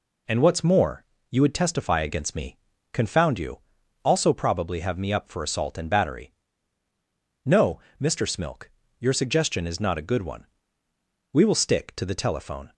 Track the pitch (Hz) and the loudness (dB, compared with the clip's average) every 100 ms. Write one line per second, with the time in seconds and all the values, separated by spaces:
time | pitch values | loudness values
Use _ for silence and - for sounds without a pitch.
0 | _ _ - 113 160 175 165 185 82 64 | _ _ -4 4 4 4 2 4 2 -2
1 | _ _ _ 123 143 - 175 - - 82 | _ _ _ 2 2 2 -2 -2 0 0
2 | 78 80 76 - 65 _ _ _ _ - | 0 -4 -6 -8 -8 _ _ _ _ -4
3 | 110 160 165 104 69 62 _ _ _ _ | 0 2 2 0 -6 -10 _ _ _ _
4 | 135 180 175 127 123 90 85 87 92 87 | 0 2 2 2 0 0 -2 -4 -4 -4
5 | 98 101 - 87 76 - 71 - 82 104 | -2 -2 -4 -8 -6 -4 -4 -6 0 0
6 | 82 62 64 _ _ _ _ _ _ _ | 0 -6 -16 _ _ _ _ _ _ _
7 | _ _ _ _ 127 196 107 - _ _ | _ _ _ _ 2 4 4 -2 _ _
8 | 143 - 107 - 78 - - _ _ _ | -4 -2 -4 -4 -8 -10 -20 _ _ _
9 | 120 131 135 160 156 - 85 85 104 82 | -2 0 0 0 0 -2 -4 -2 -2 -2
10 | 80 120 85 55 _ _ _ _ _ _ | -2 -2 -2 -10 _ _ _ _ _ _
11 | _ _ _ 139 214 165 - 95 - - | _ _ _ 2 4 2 2 0 -2 -8
12 | 90 95 123 76 - 69 69 | -6 -2 -4 -4 -8 -12 -12